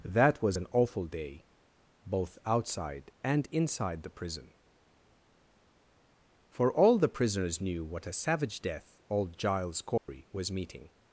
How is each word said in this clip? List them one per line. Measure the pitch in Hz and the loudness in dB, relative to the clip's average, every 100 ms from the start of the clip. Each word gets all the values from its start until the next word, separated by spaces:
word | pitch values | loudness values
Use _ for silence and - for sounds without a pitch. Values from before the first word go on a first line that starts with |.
That | - 101 139 - | 2 6 6 6
was | 107 | 0
an | 92 90 | 0 0
awful | 123 120 - 82 | 2 2 0 -6
day, | 82 73 73 _ _ _ _ _ _ - | -6 -8 -10 _ _ _ _ _ _ -4
both | 98 87 - 110 | -2 -2 -6 0
outside | 117 - - 78 71 - _ | 0 0 -6 -6 -8 -14 _
and | 127 147 135 | 0 0 0
inside | 156 165 - 98 82 | 0 0 0 -2 -2
the | 80 | -8
prison | - 87 80 65 _ _ _ _ _ _ _ _ _ _ _ _ _ _ _ _ _ _ _ _ | -8 -8 -8 -12 _ _ _ _ _ _ _ _ _ _ _ _ _ _ _ _ _ _ _ _
for | - 127 | 0 0
all | - 202 240 | 6 6 6
the | 160 | 4
prisoners | - 120 98 90 82 | 2 0 2 -2 -2
knew | 95 85 | -2 -2
what | 80 85 - | -4 -8 -4
a | |
savage | - - 165 139 - | -4 0 0 -2 -4
death | 92 78 - - _ | -6 -6 -12 -20 _
old | 104 95 82 | 0 0 -2
Giles | 104 98 90 80 | 0 0 -2 -6
Corey | - 117 - 67 - | -2 -4 -4 -16 -10
was | 98 90 | -6 -4
meeting. | 95 85 - - _ _ | -4 -6 -10 -18 _ _